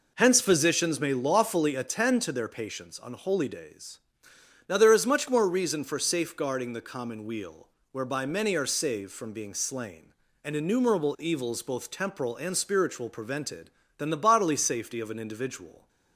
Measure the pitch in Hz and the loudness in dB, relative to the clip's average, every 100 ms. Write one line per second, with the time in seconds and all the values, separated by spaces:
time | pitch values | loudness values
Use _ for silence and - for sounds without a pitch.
0 | _ - 240 247 190 165 170 160 170 135 | _ 4 6 6 6 6 6 4 0 0
1 | 143 131 131 202 220 175 151 131 127 - | 0 0 4 4 4 2 0 0 -6 0
2 | 240 247 - 127 107 - 107 - 87 - | 2 2 0 -4 -6 -6 -8 -8 -12 -14
3 | 120 120 185 196 127 95 78 82 - - | -14 -8 -2 0 0 -4 -16 -18 -18 -18
4 | _ _ - - - _ - 196 220 220 | _ _ -20 -20 -20 _ -4 6 8 8
5 | 190 285 - 247 196 185 165 151 135 143 | 6 0 2 4 4 2 0 -4 -4 -2
6 | - 175 156 - 143 131 123 117 - 131 | 0 0 -2 -4 -4 -2 -4 -8 -10 -8
7 | 120 110 107 113 90 80 - _ _ 135 | -8 -8 -8 -8 -8 -14 -20 _ _ -8
8 | 127 131 135 180 214 170 131 - 151 110 | -4 -2 -2 -2 0 0 -2 -2 -2 -2
9 | 98 - 113 107 104 - - 131 110 80 | -6 -12 -10 -10 -10 -6 -6 -6 -8 -12
10 | 80 _ _ _ 147 151 160 247 240 196 | -20 _ _ _ -6 -4 0 2 4 2
11 | 147 - 160 156 123 113 - 123 - - | 0 -2 -2 -2 -2 -4 -4 -6 -6 -6
12 | 196 190 123 120 170 185 - 196 160 - | -6 -4 -6 -4 -4 -4 0 2 2 -2
13 | 117 - 110 143 147 85 82 _ _ _ | -8 -8 -6 -6 -6 -10 -16 _ _ _
14 | 147 156 214 226 175 143 - 123 107 117 | -4 2 4 6 4 2 0 -2 -4 -8
15 | 110 113 110 107 131 - 82 - _ _ | -8 -8 -8 -6 -8 -8 -16 -20 _ _
16 | _ | _